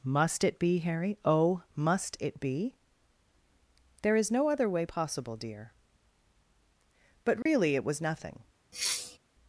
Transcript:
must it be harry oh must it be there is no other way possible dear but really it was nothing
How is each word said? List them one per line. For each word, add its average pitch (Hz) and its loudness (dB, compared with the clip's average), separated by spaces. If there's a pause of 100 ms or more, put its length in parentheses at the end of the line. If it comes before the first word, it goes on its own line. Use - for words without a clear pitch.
must 143 0
it - 0
be 175 2
harry 170 -4
oh 165 4 (120)
must 160 -2
it - -6
be 143 -4 (1300)
there 214 4
is 220 2
no 269 2
other 277 0
way 170 0
possible 147 -6
dear 110 -12 (1500)
but 226 2
really 220 4
it 120 0
was 143 -2
nothing 160 -6 (1040)